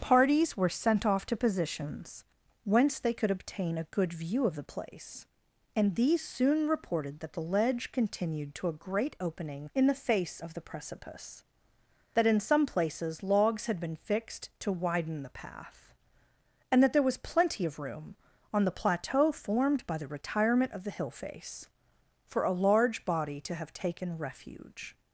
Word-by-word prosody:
Parties 285 +4 +5
were 185 -1 +3
sent 220 +5 +1
off 195 -2 +2
to 235 - 0
positions 175 -9 -3 0.4
whence 245 +7 +4
they 235 -1 0
could 215 -3 0
obtain 185 -3 -4
a 160 -1 -5
good 185 -2 -1
view 175 +11 -1
of 175 -9 0
the 145 - -7
place, - - -11 0.5
and 205 -4 +3
these 310 +8 +3
soon 300 +4 +2
reported 155 - -2
that 160 - -10
the 165 - -5
ledge 220 +9 0
continued 160 - -3
to 180 - -4
a 165 - -1
great 195 - -3
opening 155 -4 -6
in 265 0 +5
the 275 - +3
face 220 -10 -1
of 165 -1 -11
the - - -7
precipice; - - -12 0.7
that 230 0 +5
in 215 -2 +5
some 300 +6 +4
places 165 - -3
logs 210 +3 +3
had 220 -6 -1
been 165 -2 -5
fixed 210 +7 -4
to 200 - -2
widen 170 -4 -2
the 130 - -12
path; - - -15 0.8
and 255 +1 +8
that 265 - +6
there 290 -3 +5
was 255 -1 +2
plenty 335 - +1
of 155 -2 -4
room, 155 +7 -9 0.4
on 205 -1 +3
the 185 - -1
plateau 270 - +2
formed 265 +2 0
by 165 - -3
the 150 -4 -8
retirement 220 - +1
of 195 -3 -9
the 205 -1 -7
hill - - -4
face, - - -11 0.6
for - - -1
a - - +2
large 210 +6 +3
body 155 -5 -2
to 175 - -6
have 165 -2 -8
taken 175 -2 -5
refuge. 135 -4 -11
195 Hz, 170 wpm, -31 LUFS, 165-240 Hz, 0.8 s, and